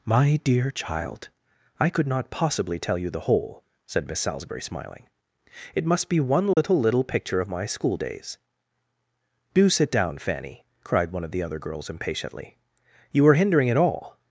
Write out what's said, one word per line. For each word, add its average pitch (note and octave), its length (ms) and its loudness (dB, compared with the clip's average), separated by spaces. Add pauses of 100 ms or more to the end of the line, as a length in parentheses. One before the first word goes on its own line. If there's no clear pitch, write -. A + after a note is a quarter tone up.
"My C#3+ 320 4
dear B2+ 340 0
child, D#2+ 580 -6 (500)
I D#3 100 2
could D#3 180 0
not C3 240 -4
possibly F2 480 -2
tell F2+ 180 -2
you F2+ 140 -4
the D#2+ 160 -6
whole," - 360 0 (220)
said D2+ 220 -2
Miss D#2 120 -6
Salisbury, C#2+ 420 -6
smiling; - 460 -12 (680)
"it D#3+ 100 0
must E3+ 240 0
be E3+ 100 2
one D3 280 2
little F#3+ 320 2
little A#2 240 4
picture - 360 -2
of F#2 80 -2
my F#2 200 -6
school G#2+ 300 -2
days." B1 420 -10 (1120)
"Do G3 160 8
sit D#3 220 2
down, F2+ 260 0
Fanny," C#2 480 -6 (180)
cried F2 280 0
one F2 120 -6
of E2 60 -8
the F2 140 -4
other D#2+ 160 -6
girls D#2 280 -8
impatiently; - 680 -8 (560)
"you C#3+ 160 6
are D3 80 8
hindering E3 320 4
it A#2+ 100 2
all." - 400 -2 (140)